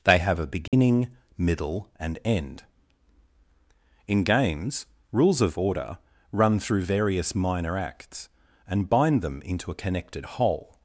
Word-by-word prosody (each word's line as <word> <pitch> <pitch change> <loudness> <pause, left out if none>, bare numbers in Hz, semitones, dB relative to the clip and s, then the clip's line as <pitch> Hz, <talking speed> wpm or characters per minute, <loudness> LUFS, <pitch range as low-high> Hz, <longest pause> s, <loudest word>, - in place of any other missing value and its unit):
They 90 - +9
have 90 -1 0
a 80 - -3
beginning, 125 +7 +3 0.3
middle, 85 -3 -2
and 80 0 -6
end. 90 - -2 1.4
In 100 -1 +2
games, 75 -3 +1 0.3
rules 180 -9 +4
of 85 -8 +1
order 95 +1 -2 0.3
run 110 0 +4
through 100 0 0
various 100 -1 0
minor 90 -2 -1
acts 90 -5 -9 0.4
and 95 0 -1
bind 140 +2 +4
them 70 -3 -6
into 90 0 -6
a - - -9
connected 90 -3 -6
whole. - - -2
95 Hz, 135 wpm, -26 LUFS, 85-110 Hz, 1.4 s, They